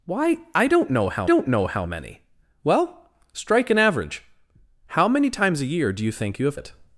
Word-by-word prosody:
"Why, 315 +3 0 0.2
I 235 - +5
don't 340 +2 +3
know - - 0
how - - -5
don't 335 -1 +3
know - - +1
how - - -5
many." - - -11 0.4
"Well, 345 0 0 0.2
strike 240 +3 0
an 220 - +4
average. 215 - +1 0.6
How 170 +4 +2
many 280 +3 +2
times 195 - 0
a 135 - -3
year 150 - -1
do 105 +3 -7
you 110 - -2
think 105 -2 -7
you 135 - -1
have 145 - -3
it?" - - -15
215 Hz, 205 wpm, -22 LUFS, -, 0.6 s, I